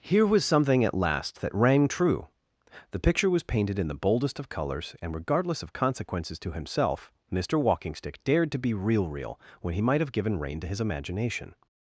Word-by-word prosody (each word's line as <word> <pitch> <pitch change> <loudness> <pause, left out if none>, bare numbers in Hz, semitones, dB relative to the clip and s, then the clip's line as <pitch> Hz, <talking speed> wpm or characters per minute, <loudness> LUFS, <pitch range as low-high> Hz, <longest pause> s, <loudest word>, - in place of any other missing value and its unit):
Here 210 +4 +5
was 210 -2 +5
something 140 -5 +5
at 110 - +1
last 80 -7 -1
that - - -4
rang 130 +7 +6
true. 175 +5 +1 0.6
The - - -6
picture 170 +3 +4
was 175 -2 +2
painted 100 -3 -1
in 95 -5 0
the 75 +2 -7
boldest 120 +9 +1
of 140 - -9
colours, 70 -4 -6
and, 85 -1 -7
regardless 155 - -1
of - - -13
consequences 90 -11 -3
to 95 - -7
himself, 80 -3 -2 0.2
Mister 90 - 0
Walkingstick 80 - -1
dared 155 +3 +3
to 140 - -2
be 125 -3 -1
real 105 -1 +1
real 70 -3 -8 0.2
when 85 -1 -4
he 100 - -1
might 130 +7 +3
have 155 -5 -2
given 110 -4 -1
rein 75 +1 -6
to 90 - -7
his 100 +3 -5
imagination. 105 +3 -3
110 Hz, 200 wpm, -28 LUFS, 85-145 Hz, 0.6 s, rang